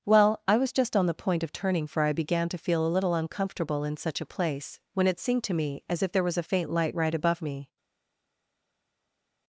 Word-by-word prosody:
Well, 215 0 +6
I 205 +3 +6
was 260 +1 0
just 255 -4 +1
on 195 -3 +5
the 170 - +1
point 170 0 -1
of 160 - -4
turning 180 -4 -1
for 155 +1 -2
I 150 0 +3
began 170 +2 0
to 180 - -4
feel 165 -1 0
a 165 - +1
little 185 -1 +2
uncomfortable 165 -2 -2
in 150 0 -3
such 160 0 -3
a 160 - -6
place 145 -3 -4 0.2
when 190 -1 +3
it 185 -2 +2
seemed 245 +2 0
to 190 - -1
me 150 -4 -2
as 175 -1 -2
if 190 -2 0
there 190 -1 +2
was 175 0 0
a - - -1
faint 175 +1 -1
light 165 -1 0
right 160 -1 +1
above 170 +2 +1
me. 140 -3 -6
170 Hz, 225 wpm, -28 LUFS, 160-190 Hz, 0.2 s, Well